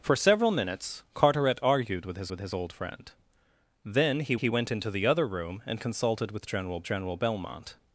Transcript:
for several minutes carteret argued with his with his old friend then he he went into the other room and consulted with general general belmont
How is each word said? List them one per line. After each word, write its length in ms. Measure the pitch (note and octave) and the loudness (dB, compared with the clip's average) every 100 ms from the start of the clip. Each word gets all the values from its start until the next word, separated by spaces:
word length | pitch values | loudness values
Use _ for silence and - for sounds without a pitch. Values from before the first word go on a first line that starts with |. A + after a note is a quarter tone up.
for 140 | - | 2
several 340 | C3+ F#3+ G#3 A#3 | 4 6 6 4
minutes 540 | F3 F#2 F#2 - - _ | 2 -2 -4 -8 -12 _
carteret 460 | - D3 D3 C3+ B2 | 4 4 6 2 4
argued 460 | B2+ C#3 A2+ F#2 F2+ | 2 2 0 -4 -4
with 100 | F2+ | -8
his 140 | F2+ | -6
with 100 | F#2 | -6
his 140 | G2 | -4
old 180 | F#2 F2 | -4 -4
friend 400 | - F2+ - - _ _ _ _ _ _ _ | -6 -8 -8 -18 _ _ _ _ _ _ _
then 360 | G#2+ A2 D#3 C#3 | -2 2 2 0
he 160 | C#3+ | 0
he 160 | A#2+ B2 | 0 2
went 200 | A#2+ A#2 | 0 0
into 220 | G#2+ G#2+ | -2 -2
the 140 | G2 G#2+ | 0 2
other 200 | D#3 C3+ | 2 0
room 360 | F#2 E2+ F#2+ - | -2 -6 -8 -8
and 140 | G#2+ | -6
consulted 520 | A#2+ A2+ A#2 A2+ G#2+ | -4 -2 0 0 -4
with 140 | G#2 - | -6 -6
general 360 | G2+ F#2 F2 | -6 -4 -6
general 340 | - G2+ F#2 F2 | -4 -4 -4 -2
belmont 580 | A#2 G#2+ F2 - - - _ | -2 -2 -6 -10 -14 -20 _